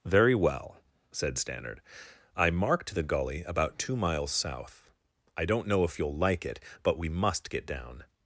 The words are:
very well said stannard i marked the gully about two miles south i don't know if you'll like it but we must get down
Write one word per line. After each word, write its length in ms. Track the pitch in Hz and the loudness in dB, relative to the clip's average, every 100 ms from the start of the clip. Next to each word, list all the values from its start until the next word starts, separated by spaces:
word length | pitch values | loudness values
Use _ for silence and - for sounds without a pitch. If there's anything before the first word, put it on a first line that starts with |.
very 300 | - 98 120 | 4 6 6
well 420 | 120 82 67 - - _ _ _ | 6 4 2 -10 -18 _ _ _
said 280 | - 73 65 | -4 -4 -2
stannard 420 | - 64 57 53 - - - - _ - | -6 -6 -10 -12 -16 -20 -20 -20 _ 0
i 140 | 85 | 2
marked 440 | 87 104 170 - | 2 2 0 0
the 80 | 92 | -4
gully 400 | 73 71 65 73 | 0 0 -2 -6
about 360 | 85 87 80 - | -4 0 0 -2
two 180 | - 127 | -4 0
miles 340 | 90 78 71 | 0 0 -2
south 600 | - - 64 65 - _ _ _ _ _ | -4 -4 -8 -12 -18 _ _ _ _ _
i 100 | - | -6
don't 220 | 82 113 101 | 0 0 2
know 160 | 101 | 2
if 160 | 85 - | 2 0
you'll 160 | 76 | -4
like 300 | 73 92 90 | 2 2 2
it 140 | - - - - | -4 -10 -14 -2
but 140 | 92 85 | 0 0
we 120 | 82 | -2
must 400 | 82 101 92 - | 0 0 0 -6
get 160 | - | -8
down 380 | - 69 60 62 - _ | -6 -10 -10 -16 -20 _